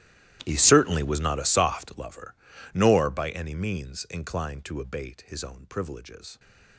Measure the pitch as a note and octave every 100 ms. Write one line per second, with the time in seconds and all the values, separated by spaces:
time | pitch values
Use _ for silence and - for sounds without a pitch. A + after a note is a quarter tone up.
0 | _ _ _ - - D2 - D3 A#2 E2
1 | C#2+ D2+ D#2+ C#2+ C#2 F#2+ E2 - - -
2 | C2 - - _ _ - - F#2 A2 G2
3 | D2 C2 D2+ - D#2+ D#2 G#2 F2+ C2 C2+
4 | - E2+ D2+ F2+ D#2 C#2+ - D2+ C2 C#2+
5 | C2 B1 - - C2 B1+ - G#2 D#2+ B1+
6 | - G1+ - - _ _ _